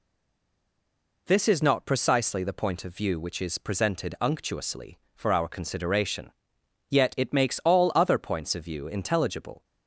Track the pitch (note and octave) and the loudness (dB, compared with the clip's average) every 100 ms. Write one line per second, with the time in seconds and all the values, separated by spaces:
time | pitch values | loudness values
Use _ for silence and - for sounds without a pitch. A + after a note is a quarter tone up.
0 | _ _ _ _ _ _ _ _ _ _ | _ _ _ _ _ _ _ _ _ _
1 | _ _ - G3+ - E3 D3 A2+ - C3+ | _ _ 0 2 4 4 4 2 0 0
2 | - B2 - G2 F#2 F2+ G#2 F2 F#2 - | 4 2 2 -2 -4 -2 -2 -2 -8 -2
3 | G#2 E2+ E2+ - F2+ - - G2 G#2+ F#2 | 0 0 -4 -4 -6 -4 -4 0 0 0
4 | F2+ - B2 D#3 - D#2+ - - A1 - | -6 -2 -2 -2 -4 -6 -6 -8 -12 -18
5 | _ _ A2 F2+ E2 - E2+ F2 E2+ G2+ | _ _ 0 0 0 -6 -6 -4 0 0
6 | G2+ - A#1+ _ _ _ _ _ _ C3+ | 0 -4 -12 _ _ _ _ _ _ 2
7 | B2+ - B2+ D3 B2+ - E3 F3+ F3+ D#3 | 2 0 0 2 0 0 2 4 4 4
8 | F3+ - - E2 D2+ F2 E2 D2+ D2 G2 | 2 0 0 -4 -4 -6 -4 -6 -4 -6
9 | - E3+ B2 - - - _ _ | -2 0 0 -4 -10 -16 _ _